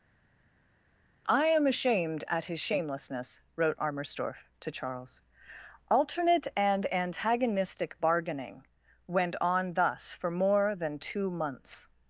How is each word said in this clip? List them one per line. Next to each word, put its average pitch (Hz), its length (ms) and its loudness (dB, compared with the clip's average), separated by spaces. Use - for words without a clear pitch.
"I 277 200 4
am 311 180 4
ashamed 180 600 2
at 165 160 -2
his 165 160 -6
shamelessness," 139 800 -4
wrote 160 240 2
Armerstorff 143 680 -4
to - 100 -8
Charles. 127 540 -8
Alternate 330 560 4
and 202 380 2
antagonistic 196 1040 0
bargaining 160 640 0
went 175 340 0
on 185 300 2
thus 160 420 0
for 175 160 -4
more 202 460 2
than 151 240 -4
two 196 320 -2
months. 156 560 -2